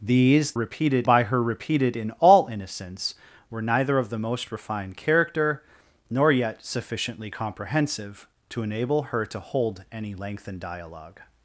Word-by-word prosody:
These, 130 +6 +5
repeated 125 +2 -1
by 120 0 +6
her 125 0 0
repeated 120 +2 0
in 110 -1 -5
all 190 0 +9
innocence, 95 -3 -7 0.4
were 115 0 -8
neither 130 +5 +2
of 120 -5 -1
the 115 - -5
most 115 +1 -4
refined 105 -3 -7
character, 155 -2 +2 0.5
nor 140 +6 +4
yet 125 -5 0
sufficiently 115 -2 -6
comprehensive 105 +1 -4 0.2
to 120 - -6
enable 120 +8 -1
her 120 -4 -3
to 110 - -10
hold 110 -8 -3
any 110 -2 -9
lengthened 100 -1 -10
dialogue. 85 -2 -13
115 Hz, 140 wpm, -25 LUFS, 105-130 Hz, 0.5 s, all